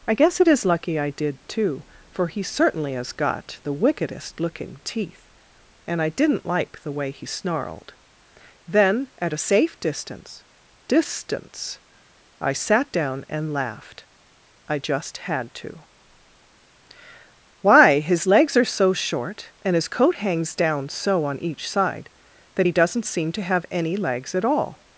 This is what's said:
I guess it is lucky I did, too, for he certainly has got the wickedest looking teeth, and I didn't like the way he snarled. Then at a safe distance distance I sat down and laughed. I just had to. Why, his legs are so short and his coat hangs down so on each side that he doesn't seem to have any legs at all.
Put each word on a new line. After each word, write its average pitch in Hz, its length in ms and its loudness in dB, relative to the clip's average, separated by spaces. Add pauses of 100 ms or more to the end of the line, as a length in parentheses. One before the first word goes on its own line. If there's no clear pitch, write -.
I 220 60 2
guess 302 280 4
it 339 60 6
is 294 180 4
lucky 170 320 2
I 147 140 0
did, 147 260 -4 (100)
too, 180 360 -2 (260)
for 180 180 -2
he 196 160 -6
certainly 160 500 0
has 123 200 -6
got - 500 -4
the 143 100 -4
wickedest 160 640 -2
looking 160 440 -6
teeth, - 380 -6 (640)
and 170 160 -2
I 160 80 0
didn't 269 360 0
like 170 360 -4
the 151 100 -6
way 139 200 -4
he - 140 -14
snarled. 131 680 -6 (760)
Then 208 420 4 (100)
at 170 140 -2
a 151 40 -6
safe 247 420 2
distance - 640 -8 (440)
distance - 920 -2 (600)
I 139 140 -2
sat 226 380 0
down 139 380 -2
and 156 240 -4
laughed. 123 520 -6 (600)
I 151 120 -2
just 139 380 -4
had 131 380 -6
to. - 280 -14 (1800)
Why, 196 380 8
his 165 260 0
legs 226 320 4
are 240 80 6
so 190 280 2
short 156 580 -6 (100)
and 185 140 0
his 165 120 2
coat 311 280 2
hangs 165 400 -2
down 151 340 0
so 185 360 0
on 143 140 -4
each - 300 -6
side 185 400 -2 (460)
that 185 120 2
he 175 60 2
doesn't 175 340 2
seem 165 280 -4
to 214 100 -6
have 180 280 -2
any 170 260 -4
legs 131 380 -4
at 185 100 0
all. 226 340 -2 (180)